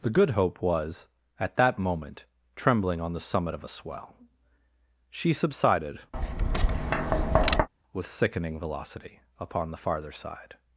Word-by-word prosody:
The 120 - +1
Good 195 - +6
Hope 95 -7 +1
was, 80 -3 -1 0.3
at - - -3
that 125 -2 +6
moment, 85 -6 -3 0.3
trembling 95 -10 +3
on 85 0 -3
the 85 - -5
summit 85 -1 -1
of - - -9
a - - -11
swell. - - -10 1.0
She 165 - +2
subsided, 135 - +2 2.0
with - - -4
sickening 80 -3 -1
velocity, 75 -3 -8 0.2
upon 80 -2 -4
the 80 - -11
farther 75 -3 -3
side. 75 - -13
85 Hz, 130 wpm, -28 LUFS, 80-105 Hz, 2.0 s, Good